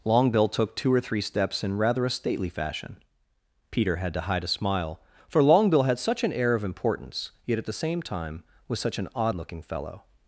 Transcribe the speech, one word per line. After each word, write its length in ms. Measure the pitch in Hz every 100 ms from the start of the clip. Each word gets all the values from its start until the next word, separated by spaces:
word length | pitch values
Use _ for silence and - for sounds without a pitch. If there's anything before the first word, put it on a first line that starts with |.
Longbill 460 | 110 117 131 110 107
took 240 | - 110
two 160 | - 135
or 100 | 127
three 200 | - 107
steps 420 | - - 95 -
in 140 | 101 101
rather 280 | 110 123
a 40 | 127
stately 400 | - - 98 90
fashion. 540 | - 76 - - - _ _ _ _ _ _ _
Peter 280 | - 101 85
had 160 | 90
to 60 | 85
hide 220 | 85 90
a 120 | 87
smile, 440 | - 101 95 82 80 _ _ -
for 160 | 165
Longbill 420 | 143 180 214 156
had 140 | 131 123
such 240 | - 233
an 100 | 208
air 220 | 127 123
of 80 | 117
importance, 680 | 101 87 117 90 64 - - _
yet 140 | - 113
at 60 |
the 80 | -
same 300 | - 160 175
time 420 | - 92 82 80 - _ -
was 140 | 117
such 180 | 120 107
an 120 | 95
odd 220 | 120 113
looking 280 | 92 78 82
fellow. 420 | - 80 76 85 _ _